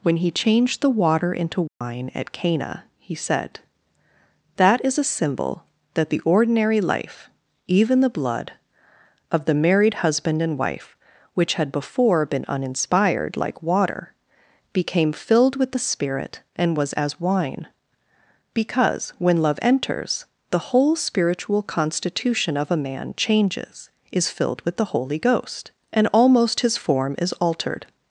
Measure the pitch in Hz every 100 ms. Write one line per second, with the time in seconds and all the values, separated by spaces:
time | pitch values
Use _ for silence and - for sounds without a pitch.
0 | 175 165 175 170 226 220 247 - 277 226
1 | 165 160 175 - 165 - 165 _ 120 120
2 | 127 - - - 170 160 - - _ _
3 | - 160 - 143 - - _ _ _ _
4 | _ _ _ _ _ - 185 247 262 262
5 | 277 - 147 131 65 - _ _ _ -
6 | 156 160 160 190 233 226 220 220 175 -
7 | - - - _ _ _ - 185 220 262
8 | 262 165 131 117 - - _ _ _ _
9 | _ _ _ 160 147 147 160 196 214 -
10 | 165 151 165 156 165 143 110 69 - _
11 | _ _ _ - 170 - 147 143 - -
12 | 240 170 151 139 - 139 135 131 - 180
13 | 208 113 76 - 151 - 160 190 196 -
14 | - _ _ _ _ _ _ 190 - 180
15 | 156 156 - 226 262 262 262 254 - -
16 | 139 135 147 - _ - 175 151 143 -
17 | 147 - 175 190 139 - - _ _ _
18 | _ _ _ _ _ - 220 254 208 73
19 | - - 180 170 156 147 240 262 - -
20 | - - - _ _ 175 - 247 285 320
21 | - - 170 180 - 208 208 - 156 -
22 | 175 - 247 233 - 143 147 165 135 135
23 | 127 - - 214 202 - - - - _
24 | _ 180 165 - 131 120 - 180 214 117
25 | 131 156 240 240 - - - _ _ 220
26 | 214 220 254 254 233 - 233 - - 135
27 | 135 143 180 - 175 165 - - - _
28 | _